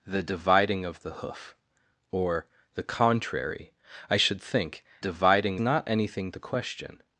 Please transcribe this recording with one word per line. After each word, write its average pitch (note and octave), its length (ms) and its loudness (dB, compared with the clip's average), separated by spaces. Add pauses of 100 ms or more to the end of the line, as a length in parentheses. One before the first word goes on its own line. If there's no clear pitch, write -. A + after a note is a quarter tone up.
The F#2+ 180 -2
dividing F#2 600 2
of F2 160 -8
the E2+ 100 -8
hoof - 440 -12 (560)
or F2+ 360 0 (280)
the - 80 -6
contrary, A2+ 880 0 (360)
I G#2 80 2
should G2 240 2
think, - 420 -2 (160)
dividing F#2+ 640 4
not B2+ 260 2
anything G#2 480 -2
the - 60 -12
question. - 640 -8 (180)